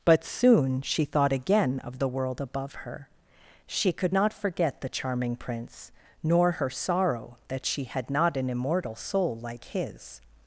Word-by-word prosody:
But 165 -1 +7
soon 155 - +5
she 150 +3 +1
thought 140 -1 +2
again 135 0 +2
of 125 +1 -10
the 135 - +2
world 130 0 -3
above 135 +1 -5
her; 145 -2 -11 0.6
she 190 - +1
could 180 +1 -1
not 205 +3 +3
forget 170 -7 -1
the 130 - -4
charming 125 -2 -2
prince, 120 -1 -9 0.3
nor 175 +2 +4
her 135 -6 -2
sorrow 170 -8 -1
that 130 0 -6
she 140 -3 0
had 130 +1 -5
not 150 +1 +2
an 130 -1 -1
immortal 125 +1 -1
soul 175 - -1
like 120 0 -9
his. 60 - -7
135 Hz, 165 wpm, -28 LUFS, 130-170 Hz, 0.6 s, But